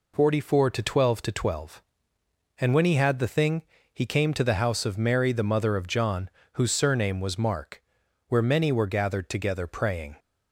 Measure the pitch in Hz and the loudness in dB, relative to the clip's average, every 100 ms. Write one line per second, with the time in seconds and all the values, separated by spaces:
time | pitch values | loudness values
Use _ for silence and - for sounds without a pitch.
0 | _ - 147 151 - 143 135 - - 143 | _ 2 2 2 2 2 2 0 0 2
1 | 127 113 - - 107 78 78 - _ _ | 2 0 -6 -4 -4 -4 -10 -20 _ _
2 | _ _ _ _ _ - 127 139 175 143 | _ _ _ _ _ -2 2 4 4 4
3 | 139 131 123 - 151 160 _ _ _ - | 2 2 -2 0 0 0 _ _ _ -6
4 | 127 147 151 147 123 95 120 107 117 98 | -2 0 0 0 0 0 0 -2 -4 -2
5 | 113 127 127 117 104 110 110 101 90 117 | 0 2 0 0 0 0 0 -2 -2 -2
6 | 113 92 95 _ _ - 123 - 143 127 | -2 -2 -6 _ _ -4 -2 0 0 2
7 | 101 95 95 92 113 87 - - _ _ | 0 -2 -4 -2 -2 -2 -10 -20 _ _
8 | _ _ _ 120 117 151 160 120 104 101 | _ _ _ 0 2 2 2 0 0 0
9 | 101 98 92 104 101 92 87 - 113 87 | 0 -2 -6 -4 -4 -4 -6 -4 -4 -4
10 | 73 73 _ _ _ | -10 -16 _ _ _